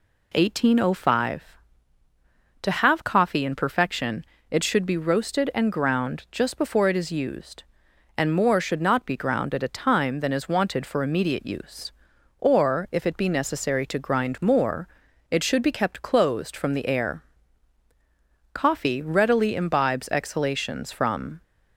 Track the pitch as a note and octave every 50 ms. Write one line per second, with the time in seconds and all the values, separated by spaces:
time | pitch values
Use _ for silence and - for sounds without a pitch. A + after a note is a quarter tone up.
0 | _ _ _ _ _ _ - D#3+ F3 G3+ - - - A#3 A#3 A#3 A3+ F3+ F#3 -
1 | - C3+ A#2+ A#2 A#2 A#2 - - - - - _ _ _ _ _ _ _ _ _
2 | _ _ _ _ _ _ _ _ _ _ _ _ - G3 F3+ - - B3+ D#4+ E4
3 | - - - G3+ F3+ - - D3+ C#3 C3+ C3+ - C#3+ C#3 - - F3 E3+ - -
4 | C3 A#2+ A2 E3 - _ _ _ _ _ - E3 - - - G#3+ F#3 F#3 F3+ E3
5 | D#3 E3 E3 A3 A3+ - - C#4+ C#4 - - A3+ A3+ A3 F#3+ D#3+ C#3+ C3+ C3 B2+
6 | B2+ C3 D3 D#3 - _ - - B3 B3+ - - D4+ - - A3 G3+ F#3+ F#3 F#3
7 | F3 - E3 C#3+ C3+ A#2 C2+ - - - - - _ _ _ _ _ _ _ _
8 | _ _ _ - D#3 D#3 D#3 F3 G#3 A#3+ A3 F#3 E3+ - F3 D#3 D#3+ F#3 A3+ B3+
9 | _ - C3+ - - C3+ A#2+ A2+ C3+ C#3+ C#3 C3+ B2+ B2+ - - - C4+ B3 F3
10 | C#3+ C3 C3 D3 D3 C#3 C3+ C#3 - - E3+ F3+ G3 F#3+ - C#3 C3 - - C#3+
11 | C#3 C#3+ D#3 F3+ G3 E3 C3+ - - - G2+ - - - - - - - _ _
12 | _ _ _ _ _ _ _ _ - C#4 C#4+ G3+ D3 C3 C3 D#3+ F#3+ - - E3+
13 | - F3 D#3+ - G3 F#3 E3+ C#3 C#3 - - C#3 - D3 C3+ C3 C#3 - - C#3
14 | - - C#3 B2+ B2+ B2+ C3 - F3 G#3 C4+ B3 C#3+ A2 E2 - F3 _ - _
15 | _ _ _ _ _ _ - E3 - - - C4 A#3+ - - - G#3 F#3 - -
16 | - - - A#3+ F#3 D3 A#2+ G#2+ D#3+ - - - - C#3+ C#3 C#3 - - C3+ B2+
17 | A#2 F#2 - E3 _ _ _ _ _ _ _ _ _ _ _ _ _ _ _ _
18 | _ _ _ _ _ _ _ _ _ _ _ - - D4 D#4+ - - C#3 B2 C3
19 | D3+ D#3 D#3+ F#3+ G#3+ A3+ A#3+ A3+ G#3+ G#3+ - - F3+ E3+ D#3 C#3+ C3+ C3 C3 B2+
20 | - - - C#3+ - - - D#3 D3 C#3 C#3 - - - D2+ C2 - - - -
21 | C3 A#2 G#2+ D2 B1+ - D#3 E3 _ _ _ _ _ _ _